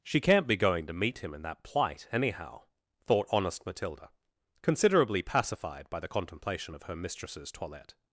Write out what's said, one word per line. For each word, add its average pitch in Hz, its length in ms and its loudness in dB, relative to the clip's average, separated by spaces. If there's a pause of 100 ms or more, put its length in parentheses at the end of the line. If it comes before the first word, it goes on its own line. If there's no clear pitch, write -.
"She - 160 2
can't 185 280 6
be 113 80 4
going 90 320 4
to 82 60 -8
meet 104 260 -2
him 80 140 -8
in 73 100 -10
that 80 200 -8
plight, - 480 -2
anyhow," 92 520 -4 (400)
thought 104 280 4
honest 95 340 0
Matilda, 90 440 -8 (520)
considerably 151 600 4
pacified - 680 -4
by 85 100 -6
the 80 80 -8
contemplation 85 680 -6
of 76 100 -14
her 90 120 -8
mistress's 85 560 -10
toilette. 73 440 -12 (180)